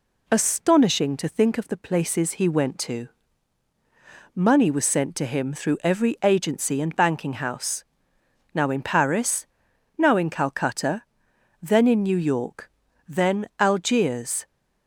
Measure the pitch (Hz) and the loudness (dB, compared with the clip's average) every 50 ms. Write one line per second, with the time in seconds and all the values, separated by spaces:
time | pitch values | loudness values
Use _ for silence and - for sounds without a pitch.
0 | _ _ _ _ _ _ - 214 - - - - _ - 330 311 254 185 - - | _ _ _ _ _ _ 0 0 0 0 -4 -2 _ 4 6 6 6 4 2 0
1 | 151 139 139 139 - 160 _ - 220 226 220 - - - 202 180 - - 180 175 | 0 -2 -2 -4 -6 -6 _ 2 2 2 2 -4 -6 -6 -10 -10 -6 -2 0 0
2 | 165 - - 180 165 160 - - 190 180 156 156 139 131 - - - - 123 117 | 0 0 -2 -2 -2 -2 -2 0 0 2 2 2 0 0 -4 -8 -8 -8 -6 -8
3 | 120 - _ _ _ _ _ _ _ _ _ _ _ _ _ _ _ _ _ _ | -10 -12 _ _ _ _ _ _ _ _ _ _ _ _ _ _ _ _ _ _
4 | _ - - - - _ _ 185 180 220 269 294 240 156 139 143 - - - 151 | _ -20 -20 -20 -20 _ _ 0 2 4 4 4 4 2 2 0 -2 0 0 0
5 | 139 143 170 - 151 117 135 143 131 135 147 - - 156 147 - - 170 185 202 | -2 -2 -4 -8 -6 -4 -4 -4 -4 -4 -6 -6 -4 -4 -4 0 0 -2 0 0
6 | 233 233 - _ - 202 196 190 - - 139 - - - 143 135 151 160 - - | 0 -2 -2 _ 2 2 2 2 0 -4 -6 -6 -4 -4 -2 -2 -2 -2 2 2
7 | 175 170 160 147 - 143 127 113 139 123 123 - - - - - _ _ _ _ | 2 2 2 -2 -6 -8 -8 -6 -6 -6 -6 -6 -8 -8 -8 -8 _ _ _ _
8 | _ _ _ _ _ _ _ _ _ _ _ 160 147 135 135 139 139 - - 170 | _ _ _ _ _ _ _ _ _ _ _ -2 -2 0 -2 -4 -4 0 0 2
9 | 143 135 160 214 240 - - - - _ _ _ _ _ _ _ _ _ _ - | 2 2 0 -2 -2 -4 -4 -6 -8 _ _ _ _ _ _ _ _ _ _ 0
10 | 320 302 233 190 170 160 - - 147 139 _ - - 131 - - - 135 170 214 | 2 2 4 2 0 -2 -2 -2 -4 -4 _ -2 -4 -4 -4 -2 -2 -2 -4 -4
11 | _ _ _ _ _ _ _ _ _ _ _ _ - - 214 220 233 247 233 214 | _ _ _ _ _ _ _ _ _ _ _ _ -2 2 4 4 6 4 4 2
12 | 202 190 190 180 160 151 135 120 120 - _ - - _ _ _ _ _ _ _ | 2 0 0 0 2 0 0 0 -2 -6 _ -16 -20 _ _ _ _ _ _ _
13 | _ - 147 160 180 185 190 202 208 - _ - 202 196 196 196 - - 247 240 | _ -8 -2 0 0 0 0 -2 -6 -8 _ 0 2 2 2 0 0 0 0 2
14 | 196 139 123 120 117 - - - - _ _ _ _ _ _ _ _ | 2 0 -2 -6 -6 -6 -8 -8 -8 _ _ _ _ _ _ _ _